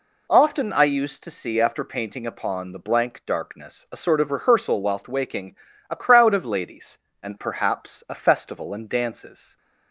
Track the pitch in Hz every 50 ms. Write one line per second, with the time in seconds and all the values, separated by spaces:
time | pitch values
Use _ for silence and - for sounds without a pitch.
0 | _ _ _ _ _ _ 175 240 294 294 - - 247 214 - 143 151 147 143 139
1 | 139 139 - - - 165 - - - 123 110 110 113 117 - - 139 - - 131
2 | 113 104 - 127 117 120 110 - - 104 95 92 92 92 90 92 _ 107 117 117
3 | 120 123 - - _ - 92 - - _ - 82 73 73 - - - _ - -
4 | - 175 156 147 147 143 143 127 - - 240 214 - - 120 104 98 101 101 101
5 | - - 123 135 131 - - 104 92 95 _ _ - _ _ _ _ _ - -
6 | - - 254 247 240 220 202 190 135 123 104 95 90 82 - - - - - _
7 | _ _ _ _ - 101 101 - - 113 101 - 107 101 110 - - - - -
8 | - - - - - 180 151 - - - - - 80 82 101 107 113 101 123 120
9 | 123 117 - - - - 107 - - - - _ _ _ _ _ _ _